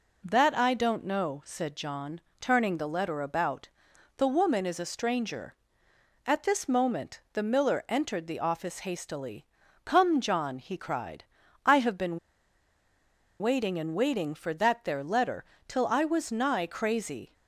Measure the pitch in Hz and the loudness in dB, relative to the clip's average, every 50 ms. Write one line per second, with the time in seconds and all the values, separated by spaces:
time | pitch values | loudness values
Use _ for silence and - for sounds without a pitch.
0 | _ _ _ _ - 175 180 247 285 302 - - 247 254 254 226 240 233 220 - | _ _ _ _ -8 2 4 4 4 6 4 2 2 2 2 2 0 0 0 -2
1 | - 185 196 196 185 151 135 143 - - - - 170 151 147 - - 147 143 139 | -4 -4 -2 -2 -2 -2 -4 -8 -12 -16 -8 -6 -6 -6 -6 -8 -8 -6 -6 -6
2 | 139 143 160 170 _ _ _ _ - - 254 247 226 202 175 156 151 151 156 175 | -6 -8 -10 -12 _ _ _ _ 0 2 2 4 4 2 0 -2 -2 -2 -2 -2
3 | 196 185 156 147 143 139 143 165 170 147 131 - - - _ _ _ _ _ - | -2 -2 -2 -4 -4 -2 0 0 0 0 0 -4 -10 -20 _ _ _ _ _ -20
4 | - _ _ - 269 269 254 330 392 370 254 196 185 180 170 170 175 - - - | -20 _ _ 0 0 2 4 2 4 4 2 2 0 -2 -4 -4 -6 -8 -6 -2
5 | - 233 247 247 233 190 156 117 92 - - _ _ _ _ _ _ _ _ _ | -2 0 0 0 -2 -4 -6 -8 -8 -12 -16 _ _ _ _ _ _ _ _ _
6 | _ _ _ _ _ - 294 302 - 392 403 - - - 247 247 254 254 220 147 | _ _ _ _ _ 0 0 2 2 0 0 0 0 2 2 4 4 2 0 -2
7 | - - - - _ _ _ 214 214 214 240 277 285 247 175 - - - 214 269 | -4 -8 -12 -20 _ _ _ -4 -2 2 2 2 4 4 2 0 0 -2 -2 -2
8 | 311 - 214 175 165 165 160 110 - 165 165 - - 180 - - - 190 180 170 | -2 -2 -4 -6 -4 -6 -6 -2 0 -2 -2 -2 -4 -8 -8 -6 -6 -6 -6 -6
9 | - - 160 143 135 123 104 - _ _ _ _ _ _ _ _ _ - 262 349 | -6 -8 -8 -8 -6 -8 -10 -12 _ _ _ _ _ _ _ _ _ 4 6 6
10 | 381 359 330 269 - - 196 170 151 139 131 127 - - 190 165 - - 131 123 | 6 6 4 2 2 2 0 0 0 -2 -6 -8 -8 -10 -10 -10 -4 -4 -4 -4
11 | 110 87 76 71 - _ _ _ _ _ _ _ _ - 285 285 226 240 196 180 | -4 -8 -12 -14 -18 _ _ _ _ _ _ _ _ 4 4 6 4 0 -2 -2
12 | 190 175 170 170 _ _ _ _ _ _ _ _ _ _ _ _ _ _ _ _ | -4 -4 -4 -6 _ _ _ _ _ _ _ _ _ _ _ _ _ _ _ _
13 | _ _ _ _ _ _ _ _ 190 233 269 269 220 190 185 165 156 160 160 180 | _ _ _ _ _ _ _ _ 0 2 2 2 0 0 -2 -2 -2 -2 0 2
14 | 247 294 277 208 165 147 156 - - 175 160 156 208 233 233 - _ - 147 139 | 2 2 2 0 -2 -2 -4 -4 -4 -6 -2 2 2 2 2 2 _ -4 -4 -4
15 | 139 151 208 247 247 147 107 90 - _ - _ _ - - 262 247 - 226 269 | -4 0 0 0 2 0 -2 -8 -10 _ -20 _ _ -4 0 0 2 2 2 2
16 | 320 302 330 330 302 - 226 220 254 285 262 190 170 170 - - 226 214 233 226 | 2 2 0 -2 0 -2 -2 -2 0 0 0 0 -2 -4 -4 -4 -2 0 0 -2
17 | 190 - 147 113 92 - _ _ _ | -2 -6 -10 -10 -10 -14 _ _ _